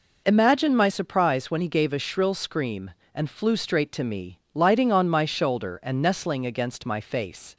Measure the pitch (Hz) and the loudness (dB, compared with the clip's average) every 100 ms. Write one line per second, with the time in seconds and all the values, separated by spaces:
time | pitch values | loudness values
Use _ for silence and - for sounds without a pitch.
0 | _ _ 196 208 226 277 311 247 202 - | _ _ 2 6 6 4 2 4 2 0
1 | 180 190 170 131 - 160 175 160 151 143 | -2 0 2 0 -2 -4 0 0 0 -2
2 | - - 190 190 - 165 131 101 95 - | -4 0 0 -2 -6 -4 -4 -6 -10 -16
3 | _ - 151 - 214 226 - 165 147 - | _ -6 -6 -2 0 0 0 -2 -2 -4
4 | 123 101 90 92 _ 147 175 226 254 190 | -4 -4 -8 -14 _ 2 4 4 4 4
5 | 180 160 156 - 147 123 95 87 131 131 | 4 2 0 0 0 0 -6 -8 -4 0
6 | 165 190 175 135 123 117 123 - 123 107 | 0 0 -4 -4 -4 -4 -4 -6 -6 -6
7 | - 131 98 - - | -4 -6 -6 -10 -20